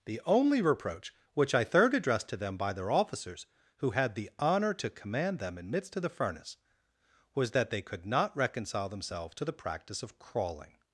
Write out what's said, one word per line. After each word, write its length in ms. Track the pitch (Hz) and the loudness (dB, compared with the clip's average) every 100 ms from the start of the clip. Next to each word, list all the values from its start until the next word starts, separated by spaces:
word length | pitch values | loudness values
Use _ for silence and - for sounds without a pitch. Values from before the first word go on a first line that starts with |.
The 160 | - 107 | -6 -6
only 360 | - 214 285 277 | 4 6 6 4
reproach, 520 | 170 131 101 82 - _ _ | 4 2 -2 -6 -12 _ _
which 200 | - 135 | 0 4
I 100 | 127 | 4
third 300 | 110 170 240 | 6 6 6
addressed 360 | 247 139 110 - | 4 2 0 0
to 80 | 98 | -6
them 200 | 101 95 | -4 -2
by 160 | 101 | -2
their 180 | 95 95 | -2 2
officers, 540 | 151 214 - 90 87 - _ _ _ | 2 2 -4 -10 -14 -16 _ _ _
who 140 | 135 | 0
had 240 | 117 131 | 2 0
the 140 | 104 104 - | -2 -8 0
honour 340 | 147 196 214 | 2 2 0
to 140 | 196 107 | -2 -6
command 500 | - 101 120 185 180 | -6 -6 -2 -2 -4
them 180 | 92 90 | -6 -8
in 140 | 87 | -4
midst 240 | 165 - | -4 -4
of 60 | 196 | -6
the 80 | 170 | -6
furnace, 480 | - 104 80 - - _ _ _ _ _ _ _ | -2 -4 -4 -14 -18 _ _ _ _ _ _ _
was 180 | - 123 | -2 2
that 180 | 127 113 | 2 2
they 120 | 104 | -2
could 240 | - 95 | -6 -10
not 300 | 92 131 202 | -2 0 0
reconcile 540 | 151 127 123 104 104 98 | 0 0 0 -4 -4 -4
themselves 460 | 101 - 87 82 | -6 -6 -6 -8
to 100 | - | -6
the 80 | 151 | -6
practice 500 | - - 80 - 104 | -4 -6 -6 -8 -10
of 160 | - - | -10 -14
crawling. 580 | - 120 90 76 - _ _ | -4 -2 -2 -4 -14 _ _